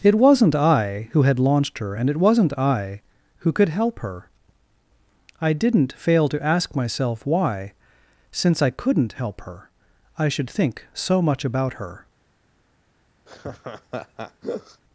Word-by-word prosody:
It 205 +1 +6
wasn't 240 - +6
I 110 -9 +1
who 150 - +4
had 135 -1 +3
launched 140 +2 +1
her 100 -2 -6
and 120 +6 -1
it 150 - -2
wasn't 190 -5 +3
I 105 -7 -2 0.4
who 165 - 0
could 205 +2 +3
help 225 +8 -2
her. 90 -2 -10 1.1
I 160 -1 +1
didn't 155 - +1
fail 165 -2 +2
to 150 0 -5
ask 165 +2 0
myself 120 -2 -3
why, 130 - -2 0.6
since 170 -4 +1
I 135 -3 +3
couldn't 130 - -1
help 120 -8 -8
her, - - -17 0.5
I 155 - 0
should 140 -3 -3
think 120 0 -3
so 185 0 0
much 145 -4 -1
about 130 0 -2
her. - - -13
145 Hz, 135 wpm, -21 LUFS, 125-170 Hz, 1.1 s, It